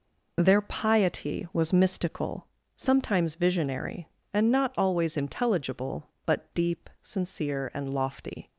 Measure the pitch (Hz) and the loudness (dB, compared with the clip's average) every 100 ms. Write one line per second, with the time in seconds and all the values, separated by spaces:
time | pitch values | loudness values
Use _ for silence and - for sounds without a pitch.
0 | _ _ _ - 175 202 202 - 220 220 | _ _ _ 0 4 4 0 -4 2 4
1 | 185 - 151 - 170 170 160 180 185 - | 2 -2 -6 -6 -4 0 2 4 4 2
2 | 165 - 123 - - _ _ - - 269 | -4 -2 -4 -6 -12 _ _ -4 2 2
3 | - 190 165 - 175 180 143 131 - - | 2 0 0 0 0 2 -2 -2 -6 -8
4 | 160 _ _ 208 220 269 269 - 190 175 | -12 _ _ 0 2 2 0 0 0 2
5 | 165 151 139 - 240 185 135 123 131 123 | 0 0 -4 -2 0 0 -2 -6 -6 -6
6 | - _ - 156 _ - 170 170 - - | -10 _ -2 -2 _ -2 0 -2 -8 -20
7 | - 196 175 - 143 139 135 - 139 135 | -6 -4 -4 -2 -2 -2 -4 -4 -4 -2
8 | 135 - - - - | -2 -4 -10 -10 -14